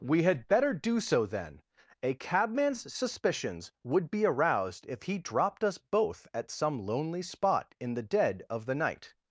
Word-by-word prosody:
"We 160 +6 +4
had 170 -10 +3
better 280 +2 +5
do 230 -1 0
so, 150 - +2
then. 90 -8 -7 0.4
A 130 +1 0
cabman's 235 - +1
suspicions 95 - -2
would 150 +6 +1
be 210 +5 +1
aroused 95 - +2
if 130 - -8
he 195 +2 -3
dropped 195 +4 0
us 205 -4 +2
both 210 +12 0
at 115 - -5
some 150 -3 -1
lonely 145 - -3
spot 190 +2 0
in 125 -1 -4
the 120 -3 -5
dead 95 -2 +2
of 115 -1 -5
the 130 - -1
night." 155 +4 -2
160 Hz, 175 wpm, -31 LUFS, -, 0.4 s, better